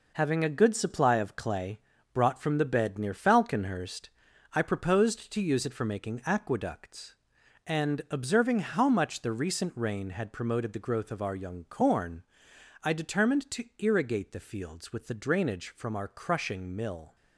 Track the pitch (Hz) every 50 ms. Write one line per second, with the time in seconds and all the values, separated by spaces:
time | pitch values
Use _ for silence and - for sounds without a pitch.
0 | _ _ _ - 156 147 160 165 160 156 147 - 208 233 214 - - 180 - -
1 | 143 123 120 113 107 101 - - - 117 104 95 92 95 107 - _ _ _ _
2 | _ _ _ 127 120 127 135 - - 156 151 147 156 135 123 120 113 107 95 101
3 | 104 101 95 - - 196 220 240 233 - - 107 95 98 95 90 90 92 - -
4 | - - _ _ _ _ _ _ _ _ - 156 160 - - - - 165 185 196
5 | 214 233 214 - - - - 214 196 165 135 123 - 143 - - 123 107 104 98
6 | - 110 110 123 - 165 190 208 - - 135 104 - 87 73 - - - - -
7 | - - _ _ _ _ _ _ _ _ _ _ _ - 160 151 147 147 147 139
8 | - _ - 139 123 127 185 226 240 254 240 214 151 - - 175 254 285 254 185
9 | 151 - - - - 120 113 113 143 185 180 - 190 175 - 120 117 107 101 98
10 | 98 95 90 117 113 101 - - 120 117 117 120 117 110 104 110 - - 117 110
11 | 104 - 117 98 104 98 98 95 95 90 90 90 82 _ - - 233 277 208 120
12 | 90 85 85 85 - _ _ _ - - - - - - - - - 151 160 156
13 | 160 - - 190 214 233 277 285 269 _ - - 233 - _ - 202 214 220 190
14 | 143 117 120 104 95 _ - - - - - 101 90 80 80 85 - - - 113
15 | - - 120 104 - 131 160 196 190 131 98 87 - - - - - 117 107 101
16 | 101 98 _ - - - 175 151 - - 104 92 92 92 90 104 117 110 90 82
17 | 78 76 _ _ _ _ _